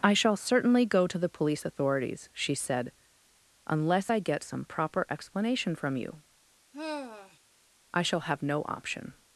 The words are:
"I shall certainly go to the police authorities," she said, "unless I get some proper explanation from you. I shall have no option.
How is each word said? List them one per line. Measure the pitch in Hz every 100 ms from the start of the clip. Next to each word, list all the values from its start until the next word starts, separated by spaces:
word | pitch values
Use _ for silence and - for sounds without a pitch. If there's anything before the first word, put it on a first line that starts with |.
"I | 202
shall | 202 226
certainly | 202 - 247 240 247
go | 233 190 180
to | 175
the | 170
police | - 151 151
authorities," | - - 139 139 123 - -
she | - -
said, | 143 - 123 123 _ _ _ _ _ _ _ -
"unless | 156 156 180 196
I | 226
get | 160 143
some | - 131
proper | 139 - 156 135 -
explanation | 151 - 190 226 247 208
from | 160 143 131
you. | - 156 _ _ _ _ _ 277 311 294 254 214 190 _ _ _ _ _ _
I | 175
shall | 165 170
have | 165 147
no | 143 147 -
option. | - - - - - _